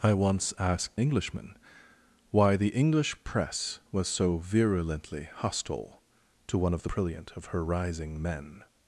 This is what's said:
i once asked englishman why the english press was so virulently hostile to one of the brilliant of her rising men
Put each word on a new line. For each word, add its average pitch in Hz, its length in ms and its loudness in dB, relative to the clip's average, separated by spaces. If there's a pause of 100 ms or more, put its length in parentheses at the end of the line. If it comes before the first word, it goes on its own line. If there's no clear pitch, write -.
i 107 120 6
once 98 420 2
asked 90 440 0
englishman 123 580 -2 (760)
why 101 240 6
the 101 140 2
english 151 540 2
press - 540 -4 (140)
was 92 160 0
so 90 300 2
virulently 85 880 0
hostile - 760 -6 (460)
to 101 100 0
one 87 160 2
of 80 80 -4
the 85 80 -4
brilliant 85 480 -4
of - 120 -14
her 85 180 -4
rising 82 560 -4
men 78 420 -6 (240)